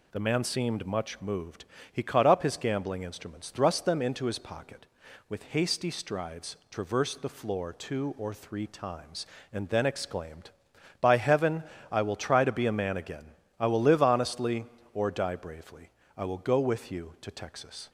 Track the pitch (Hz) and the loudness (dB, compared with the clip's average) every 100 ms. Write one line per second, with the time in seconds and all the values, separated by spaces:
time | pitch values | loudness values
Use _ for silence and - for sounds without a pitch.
0 | _ 101 107 123 120 135 120 107 92 107 | _ -2 0 0 0 -2 0 -2 0 -2
1 | 110 - 95 98 82 - - - - - | -2 -8 -4 -4 -6 -16 -20 -20 -8 -6
2 | - 127 123 185 147 - 120 101 92 92 | 2 6 8 6 4 0 0 0 -2 -6
3 | 90 - - 78 - - 143 - - 160 | -6 -10 -14 -14 -12 2 2 4 0 0
4 | 123 131 127 107 - - - - - _ | 0 -2 -4 -4 -10 -14 -14 -20 -20 _
5 | - - _ 104 - 151 175 - 175 - | -20 -20 _ -10 -2 0 0 -2 -4 -6
6 | - 98 85 82 - - _ - 87 120 | -6 -6 -6 -10 -12 -14 _ -8 -2 0
7 | 139 - 135 - 110 95 87 87 - 135 | 0 -4 -10 -8 -4 -4 -4 -10 -8 -4
8 | 139 - 107 104 - 104 107 - 98 82 | -4 -6 -8 -8 -10 -8 -8 -8 -10 -10
9 | 76 80 - - - 101 95 113 135 - | -12 -14 -14 -16 -8 -6 0 2 2 -2
10 | - 95 80 80 - _ _ _ - _ | -6 -6 -8 -14 -20 _ _ _ -20 _
11 | 123 120 110 151 160 160 160 - - 110 | 6 6 6 6 4 0 -8 -18 -2 0
12 | 104 101 - 131 135 113 120 107 98 95 | 0 -2 4 4 4 2 0 0 -2 -2
13 | 85 76 76 - _ _ 117 113 123 160 | -6 -12 -14 -20 _ _ 2 4 6 8
14 | 135 120 123 - 120 117 113 - - 104 | 6 6 2 -2 -2 -2 -6 -18 -10 -2
15 | 104 95 92 90 87 80 - 78 85 _ | -2 0 -2 -4 -10 -14 -16 -20 -20 _
16 | _ - 95 92 110 131 131 113 - 90 | _ -6 -4 -4 2 2 2 -2 -4 -8
17 | 82 - - - 85 - - - - | -8 -14 -14 -12 -14 -14 -16 -16 -16